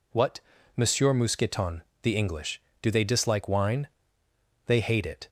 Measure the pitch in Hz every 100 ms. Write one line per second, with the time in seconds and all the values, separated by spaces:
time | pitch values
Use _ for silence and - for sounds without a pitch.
0 | _ 113 135 - _ _ _ - 120 -
1 | 139 131 117 - 113 - 92 82 _ _
2 | 120 104 101 78 73 - _ _ 113 110
3 | 107 120 - 107 - 98 101 127 139 _
4 | _ _ _ _ _ _ - 120 104 113
5 | 85 73 -